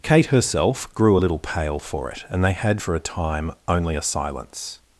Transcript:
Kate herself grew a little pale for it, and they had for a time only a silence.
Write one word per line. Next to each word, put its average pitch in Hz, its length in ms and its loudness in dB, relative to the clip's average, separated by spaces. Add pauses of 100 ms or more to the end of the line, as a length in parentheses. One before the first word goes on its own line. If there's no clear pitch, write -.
Kate 156 260 4
herself 110 640 2
grew 107 240 6
a 95 40 6
little 87 220 2
pale 76 400 -4
for 65 320 -8
it, - 180 -16
and 92 140 0
they 92 100 2
had 104 280 0
for 85 160 -2
a 80 40 -2
time 78 520 -4 (160)
only 85 280 0
a 73 60 -4
silence. - 800 -8 (200)